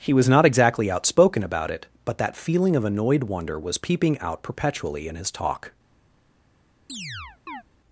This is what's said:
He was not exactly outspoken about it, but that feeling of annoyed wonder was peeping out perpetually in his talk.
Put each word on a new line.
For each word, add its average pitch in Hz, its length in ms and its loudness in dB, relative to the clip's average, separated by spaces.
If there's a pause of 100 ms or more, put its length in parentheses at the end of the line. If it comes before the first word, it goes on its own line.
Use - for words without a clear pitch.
He 151 120 0
was 127 140 6
not 143 200 8
exactly 117 420 4
outspoken 117 540 4
about 85 260 -4
it, 82 160 -8 (200)
but 117 120 -4
that 107 180 -4
feeling 175 400 0
of 123 80 2
annoyed 113 420 0
wonder 82 340 -6
was 76 180 -6
peeping 170 400 0
out 82 240 -6
perpetually 78 680 -6
in 80 80 -10
his 87 140 -8
talk. - 440 -6 (2250)